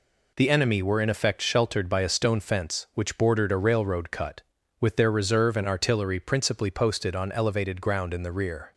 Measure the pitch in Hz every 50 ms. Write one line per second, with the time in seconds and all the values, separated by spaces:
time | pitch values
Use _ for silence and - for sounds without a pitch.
0 | _ _ _ _ _ _ _ - 131 135 147 151 143 120 107 98 92 95 104 110
1 | 107 110 104 - - 107 - - - - - 123 120 - - 107 95 87 98 95
2 | 95 87 - - - 117 113 107 - - 110 95 87 80 - - - _ _ 117
3 | 104 - - - 113 113 113 107 107 95 98 95 95 113 117 113 104 95 92 87
4 | 85 - - - 82 73 - - _ _ _ _ _ _ _ _ 120 110 - -
5 | 117 110 107 110 98 98 113 113 113 117 110 113 98 98 98 92 - - 120 107
6 | 101 95 95 90 - - 135 135 - - 113 - 110 98 - - 120 113 104 -
7 | - 95 87 92 95 98 - 113 113 107 98 104 98 95 92 92 - 107 101 98
8 | 92 90 87 87 87 87 85 98 101 90 82 71 - - _